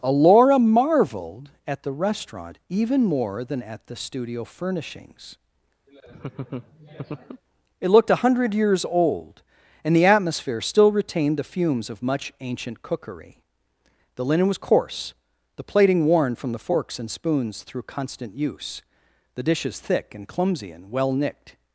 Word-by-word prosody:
Alora 185 - +7
marveled 225 - +2 0.2
at 140 -1 -6
the 140 - -5
restaurant 135 - -6
even 230 +7 +1
more 125 - -2
than 130 0 -6
at 110 -2 -14
the 120 - -13
studio 120 -2 -7
furnishings. 175 - -9 2.4
It 180 - -1
looked 220 +3 +7
a - - +3
hundred 245 -3 +2
years 205 -4 +2
old 160 - -1 0.4
and 160 +2 +2
the 165 +2 +6
atmosphere 175 - +3
still 210 - +5
retained 165 -8 -1
the 140 - -3
fumes 145 - -2
of 115 -1 -13
much 140 +2 -3
ancient 125 -2 -9
cookery. - - -9 0.8
The 125 - -5
linen 165 +7 +2
was 195 - -2
coarse, - - 0 0.4
the - - -10
plating 185 -5 +4
worn 155 -7 +3
from 125 0 -7
the 115 - -6
forks 115 - -3
and 115 -2 -9
spoons 130 -11 -3
through 125 -2 -10
constant 130 -6 -9
use, 145 -1 -6 0.5
the 125 - -7
dishes 165 +3 -2
thick - - -3
and 100 -1 -14
clumsy 180 - -3
and 90 +5 -20
well 135 +1 -1
nicked. 140 +2 -5
145 Hz, 145 wpm, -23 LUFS, 125-190 Hz, 2.4 s, Alora